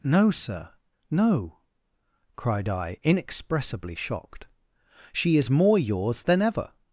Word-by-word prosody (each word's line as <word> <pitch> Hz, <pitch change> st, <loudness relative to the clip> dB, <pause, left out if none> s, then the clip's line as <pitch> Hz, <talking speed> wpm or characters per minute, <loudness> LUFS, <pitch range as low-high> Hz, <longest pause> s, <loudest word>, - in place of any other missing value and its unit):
"No, 190 Hz, +10 st, +3 dB
Sir, -, -, +1 dB, 0.4 s
no," 165 Hz, -, -1 dB, 0.8 s
cried 105 Hz, -3 st, -4 dB
I, 90 Hz, -2 st, -7 dB
inexpressibly 155 Hz, -, +1 dB
shocked, -, -, -9 dB, 0.7 s
"she 165 Hz, -2 st, +2 dB
is 135 Hz, -4 st, +3 dB
more 190 Hz, +10 st, +4 dB
your's 110 Hz, -, 0 dB
than 175 Hz, +2 st, +2 dB
ever! 225 Hz, +1 st, -3 dB
145 Hz, 115 wpm, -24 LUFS, -, 0.8 s, more